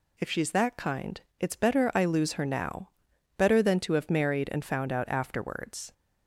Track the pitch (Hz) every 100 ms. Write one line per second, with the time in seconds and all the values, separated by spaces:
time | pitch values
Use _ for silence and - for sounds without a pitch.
0 | _ _ - - 151 190 240 - 156 131
1 | - - _ _ 180 - 220 269 254 -
2 | 175 160 156 - 139 131 82 - 196 _
3 | _ _ _ - 196 220 202 185 - 156
4 | - 160 147 143 139 147 - 135 135 127
5 | - 135 131 123 - - - - - _
6 | _ _